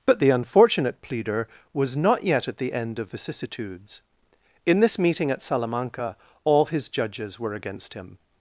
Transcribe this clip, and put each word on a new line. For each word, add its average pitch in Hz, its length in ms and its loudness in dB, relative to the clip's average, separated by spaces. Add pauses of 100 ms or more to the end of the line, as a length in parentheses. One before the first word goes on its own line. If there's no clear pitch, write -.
But 240 140 4
the 143 100 6
unfortunate 131 720 4
pleader 113 440 -4 (260)
was 139 240 -2
not 190 260 2
yet 143 260 0
at 117 100 -10
the 127 140 -4
end 117 260 -4
of 107 120 -8
vicissitudes. 104 880 -10 (640)
In 175 160 4
this 220 180 2
meeting 170 320 0
at 131 120 -4
Salamanca 120 720 -4 (300)
all 147 220 4
his 151 220 -4
judges 107 520 -6
were 104 140 -4
against 104 400 -10
him. 98 240 -14 (220)